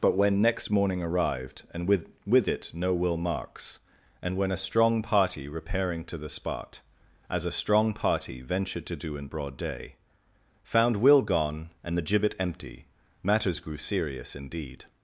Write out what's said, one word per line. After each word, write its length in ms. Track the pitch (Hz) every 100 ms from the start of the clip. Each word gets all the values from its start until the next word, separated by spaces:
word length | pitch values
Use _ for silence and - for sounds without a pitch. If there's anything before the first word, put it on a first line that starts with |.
But 160 | 101 92
when 240 | 101 101
next 300 | 113 117 -
morning 320 | 104 98 92
arrived, 600 | 85 87 80 65 65 - -
and 160 | 87 87
with 220 | 98 - -
with 220 | 101 123 90
it 240 | 71 -
no 180 | 82 92
Will 260 | 90 87 82
Marks, 600 | 85 73 52 - - - _ _ _ _
and 160 | 90
when 160 | 92 95
a 60 | 92
strong 460 | - 113 113 113
party 440 | - 104 95 - 69
repairing 580 | 80 - 95 92 82
to 120 | 82 80
the 120 | 76
spot, 500 | - 82 65 - - _ _ _ _ _
as 160 | 90
a 60 | 85
strong 420 | - - 104 110
party 480 | 104 98 82 - 64
ventured 460 | 64 92 98 87 78
to 80 |
do 200 | 82 80
in 120 | 73 69
broad 320 | 80 71 67
day, 380 | 82 62 64 - _ _ _ _ _ _
found 320 | - 117 117 104
Will 260 | 127 143
gone 480 | 101 87 76 78 80 _
and 140 | 85 85
the 40 |
gibbet 320 | 78 101 104 -
empty, 460 | 92 82 62 58 - _ _ _
matters 360 | 95 107 101 80
grew 180 | - 76
serious 580 | - 98 78 67 69 71
indeed. 500 | 69 82 67 65 - _